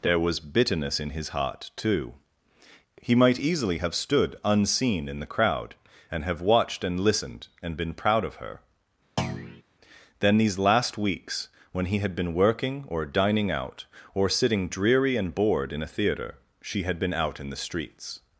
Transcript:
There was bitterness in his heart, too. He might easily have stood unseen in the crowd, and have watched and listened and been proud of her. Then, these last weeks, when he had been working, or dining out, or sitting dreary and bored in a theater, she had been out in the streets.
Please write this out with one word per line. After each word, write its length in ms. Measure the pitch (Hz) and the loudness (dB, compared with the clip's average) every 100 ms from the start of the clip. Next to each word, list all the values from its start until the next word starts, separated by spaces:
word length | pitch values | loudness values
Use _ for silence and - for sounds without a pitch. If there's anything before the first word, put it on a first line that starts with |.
There 180 | 90 85 | 2 2
was 200 | 85 82 | 2 -2
bitterness 600 | 76 95 123 85 71 - | 0 2 2 0 -2 -4
in 120 | 73 | -4
his 180 | 76 78 | -6 -6
heart, 400 | 73 67 - - | -4 -4 -6 -16
too. 380 | - 110 92 62 64 _ _ _ _ - - _ - | -4 0 0 -2 -14 _ _ _ _ -20 -20 _ -14
He 120 | - | 2
might 260 | 120 127 123 | 6 6 4
easily 400 | 143 175 107 85 | 0 0 0 0
have 180 | 87 | -2
stood 420 | - - 139 82 - | -4 0 2 0 -2
unseen 640 | 104 104 101 - 131 90 71 | 2 2 2 0 0 -2 -4
in 100 | 71 | -8
the 140 | 73 | -6
crowd, 420 | - 110 67 57 - _ - _ | 0 0 0 -6 -16 _ -20 _
and 100 | 80 | -6
have 200 | 80 80 | -4 -2
watched 420 | 90 113 - - | 4 4 4 -4
and 160 | 95 90 | -4 2
listened 480 | 104 101 71 58 - _ | 2 0 -6 -14 -20 _
and 160 | 87 78 | -8 -6
been 160 | 82 | -6
proud 300 | 80 107 110 | -2 0 0
of 120 | 82 - | -2 -8
her. 240 | 53 - _ _ _ _ _ - - - - - _ _ _ - - _ | -14 -14 _ _ _ _ _ -4 -4 -6 -12 -18 _ _ _ -20 -20 _
Then, 160 | 101 107 | 4 6
these 220 | 110 95 | 4 4
last 380 | 98 117 127 - | 4 4 2 -2
weeks, 520 | 104 82 - - - _ _ | -2 -2 -8 -12 -12 _ _
when 140 | 92 90 | -4 -2
he 120 | 104 | 0
had 160 | 101 | -2
been 200 | 87 87 | -2 -2
working, 500 | 82 101 113 131 139 139 | 4 4 4 -4 -6 -6
or 180 | 82 | -4
dining 460 | 76 95 98 107 101 | 0 2 2 2 2
out, 360 | 73 64 - - - - | -2 -4 -10 -20 -20 -8
or 140 | 98 98 | 0 0
sitting 400 | - 123 107 90 | 2 2 2 -2
dreary 480 | 95 104 131 135 120 | 0 2 4 2 0
and 180 | 92 | -2
bored 380 | 78 107 82 67 | 0 2 2 -2
in 100 | 76 | -6
a 60 | 78 | -6
theater, 500 | - 104 73 58 - _ _ | -2 0 0 -6 -12 _ _
she 220 | - 104 | -6 -4
had 180 | 87 85 | -2 -2
been 140 | 92 | -2
out 260 | 82 78 - | 0 -2 -4
in 80 | 69 | -10
the 80 | 67 | -10
streets. 640 | - 85 69 _ - - _ | -6 -6 -6 _ -16 -16 _